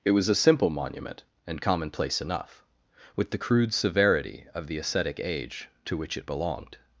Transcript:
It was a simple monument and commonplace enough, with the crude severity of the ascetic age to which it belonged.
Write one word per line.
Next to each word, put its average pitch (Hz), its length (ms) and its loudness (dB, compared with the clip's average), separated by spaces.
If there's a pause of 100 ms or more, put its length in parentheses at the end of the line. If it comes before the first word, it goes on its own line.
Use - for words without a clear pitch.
It 104 80 4
was 101 160 4
a 107 80 4
simple 135 360 6
monument - 520 -8 (220)
and 82 140 -6
commonplace 85 600 -2
enough, - 420 -8 (520)
with - 160 -2
the 110 60 -4
crude 117 380 2
severity 90 680 2 (100)
of 80 140 -6
the 78 100 -4
ascetic 78 400 -2
age 76 500 -6 (180)
to 87 100 -2
which 78 200 -6
it - 120 -10
belonged. 73 500 -6 (240)